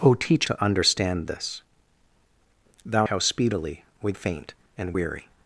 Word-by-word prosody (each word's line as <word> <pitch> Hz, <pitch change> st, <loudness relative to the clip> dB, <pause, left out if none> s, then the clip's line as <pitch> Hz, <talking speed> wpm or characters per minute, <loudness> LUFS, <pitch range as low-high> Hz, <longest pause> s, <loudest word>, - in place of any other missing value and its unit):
O 130 Hz, -3 st, +8 dB
teach 155 Hz, +5 st, +2 dB
to -, -, -3 dB
understand 90 Hz, -3 st, +3 dB
this. -, -, -6 dB, 1.2 s
Thou 110 Hz, -1 st, +2 dB
how 100 Hz, -3 st, -1 dB
speedily 100 Hz, -4 st, 0 dB, 0.2 s
we 100 Hz, -, -1 dB
faint 90 Hz, -5 st, -7 dB, 0.2 s
and 90 Hz, 0 st, -6 dB
weary. 85 Hz, -5 st, -4 dB
100 Hz, 130 wpm, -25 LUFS, 90-110 Hz, 1.2 s, O